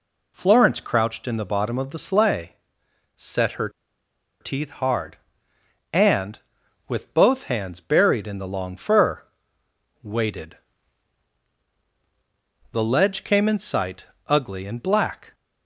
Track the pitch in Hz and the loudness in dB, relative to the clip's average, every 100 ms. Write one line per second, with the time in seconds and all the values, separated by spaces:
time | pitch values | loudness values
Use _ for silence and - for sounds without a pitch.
0 | _ _ _ - 185 233 208 - - 117 | _ _ _ -4 4 6 6 2 0 0
1 | 113 - - 113 95 101 107 123 135 160 | 0 -2 -6 -4 -2 -2 0 -2 -6 -8
2 | - 190 220 101 82 _ _ _ _ _ | 0 2 2 0 -6 _ _ _ _ _
3 | _ _ - - 117 - 107 _ _ _ | _ _ -6 -2 -2 -2 -8 _ _ _
4 | _ _ _ _ - 135 147 - 131 113 | _ _ _ _ -8 -6 -8 -4 -2 -2
5 | 76 - _ _ _ _ _ _ _ 180 | -4 -16 _ _ _ _ _ _ _ 2
6 | 208 113 98 107 _ _ _ _ _ 120 | 2 2 -2 -10 _ _ _ _ _ -6
7 | - - 208 262 - 117 95 85 _ 156 | -2 4 4 4 -4 -4 -4 -12 _ 2
8 | 196 123 101 101 95 98 92 92 - 214 | 4 0 -4 -8 -6 -4 -6 -8 2 4
9 | 120 78 _ _ _ _ _ _ _ _ | 4 0 _ _ _ _ _ _ _ _
10 | 107 113 110 95 80 - _ _ _ _ | -6 -2 -2 -4 -14 -18 _ _ _ _
11 | _ _ _ _ _ _ _ _ _ _ | _ _ _ _ _ _ _ _ _ _
12 | _ _ _ _ _ _ _ 117 110 131 | _ _ _ _ _ _ _ -4 0 2
13 | 202 190 - 202 208 208 - 120 92 92 | 2 0 0 2 2 -2 -2 -2 -4 -8
14 | - _ - 147 113 95 98 120 180 208 | -20 _ -2 -2 0 -8 -6 -6 -2 0
15 | 123 - - _ _ _ | -2 -6 -20 _ _ _